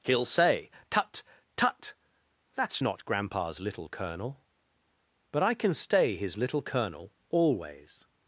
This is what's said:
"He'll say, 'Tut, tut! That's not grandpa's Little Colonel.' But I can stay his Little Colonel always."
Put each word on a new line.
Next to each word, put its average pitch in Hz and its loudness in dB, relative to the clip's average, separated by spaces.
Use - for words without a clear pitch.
"He'll 123 2
say, 139 2
'Tut, - -2
tut! - 0
That's - -4
not 104 -2
grandpa's 98 -4
Little 92 -6
Colonel.' 98 -8
But 147 2
I 226 2
can 208 2
stay 147 2
his 90 -4
Little 127 0
Colonel 95 -4
always." 85 0